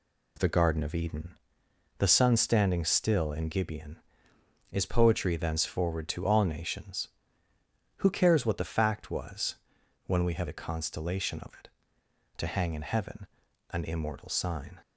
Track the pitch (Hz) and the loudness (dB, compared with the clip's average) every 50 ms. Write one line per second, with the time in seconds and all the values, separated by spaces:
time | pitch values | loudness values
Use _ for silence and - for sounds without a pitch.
0 | _ _ _ _ _ _ _ - - 85 - 90 85 82 78 80 73 73 82 85 | _ _ _ _ _ _ _ -2 -2 2 4 4 4 4 4 2 -2 -2 -2 -2
1 | 82 82 - 76 80 87 - _ _ _ _ _ _ _ _ _ _ _ _ _ | -4 -2 -4 -6 -8 -10 -14 _ _ _ _ _ _ _ _ _ _ _ _ _
2 | - - - - 127 123 120 113 - - 117 107 101 95 90 87 80 - - - | 2 2 4 4 6 6 6 4 4 2 4 4 4 4 2 0 0 0 -2 -2
3 | - - 110 92 80 76 73 80 80 80 - 95 90 - 80 76 78 76 78 - | 0 2 2 2 0 0 -2 -2 -4 -2 -2 -2 -2 -2 -6 -10 -8 -12 -14 -16
4 | _ _ _ _ _ _ _ _ _ _ _ _ _ _ - 101 95 - - 120 | _ _ _ _ _ _ _ _ _ _ _ _ _ _ -4 -4 -4 4 6 8
5 | 117 117 107 - - 95 85 78 85 80 80 78 - - - 92 90 85 82 82 | 8 8 6 4 0 -2 0 0 0 -2 0 -2 -4 -4 -2 -2 -2 -2 -2 -4
6 | 78 - - 87 - 98 104 110 104 87 - - 80 - - - - 98 95 - | -6 -6 -6 -4 0 2 4 4 4 2 0 -4 -6 -8 -8 -8 -10 -10 -8 -8
7 | - - _ _ _ _ _ _ _ _ _ _ _ _ _ _ _ _ _ - | -10 -10 _ _ _ _ _ _ _ _ _ _ _ _ _ _ _ _ _ 0
8 | - 196 185 - 180 180 170 147 - 113 101 - 98 - - - 110 107 104 - | 0 0 2 4 4 4 4 4 2 0 0 0 -4 -2 0 2 2 2 0 -2
9 | - - 85 73 - - - - - - - _ _ _ _ _ _ _ _ _ | -6 -6 -6 -6 -6 -8 -8 -8 -8 -8 -8 _ _ _ _ _ _ _ _ _
10 | _ - 98 90 87 87 82 85 90 76 76 - - - 85 82 82 - - 82 | _ 0 2 2 2 0 0 -2 -4 -6 -6 -8 -6 -6 -4 -4 -6 -6 -6 -4
11 | 78 85 92 95 - - 80 78 - - - - - - _ _ _ _ _ _ | -4 -4 -4 -4 -4 -6 -6 -8 -10 -12 -16 -20 -20 -20 _ _ _ _ _ _
12 | _ _ _ _ _ _ _ - - 80 - 95 90 85 80 76 73 - - 110 | _ _ _ _ _ _ _ -6 -6 -4 -2 -2 -2 -2 -2 -6 -6 -2 -2 -2
13 | 110 - - - - _ _ _ _ _ _ _ _ _ - 87 80 78 80 82 | -2 -4 -12 -14 -16 _ _ _ _ _ _ _ _ _ -6 -6 -4 -4 -4 -4
14 | 78 76 69 69 - - - - - 90 85 73 71 78 90 - _ _ _ | -4 -4 -6 -10 -12 -8 -6 -4 -4 -2 -4 -4 -6 -10 -16 -18 _ _ _